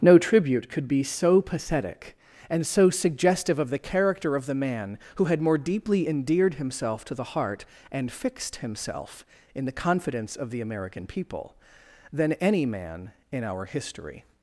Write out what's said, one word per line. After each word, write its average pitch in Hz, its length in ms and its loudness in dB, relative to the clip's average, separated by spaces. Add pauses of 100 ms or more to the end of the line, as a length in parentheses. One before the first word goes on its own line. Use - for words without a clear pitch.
No 175 160 12
tribute 147 500 4
could 143 200 -4
be 135 160 2
so 180 380 4
pathetic - 760 -6 (320)
and 165 160 -2
so 190 240 6
suggestive 180 680 2
of 139 100 -2
the 135 100 -4
character 185 560 0
of 135 120 -4
the 139 80 -2
man 113 420 -4 (180)
who 190 100 2
had 160 180 0
more 160 160 4
deeply 185 500 0
endeared 156 480 2
himself 127 500 -6
to 135 100 -8
the 120 200 -8
heart 104 300 -4 (260)
and 127 200 -4
fixed - 460 -8
himself - 680 -10 (280)
in 135 120 -4
the 131 80 -4
confidence 151 640 -2
of 123 140 -6
the 120 100 -4
American 101 440 -6
people - 500 -8 (580)
than 156 200 0
any 180 320 0
man 95 460 -8 (200)
in 127 120 -4
our 95 220 -6
history. - 580 -10 (200)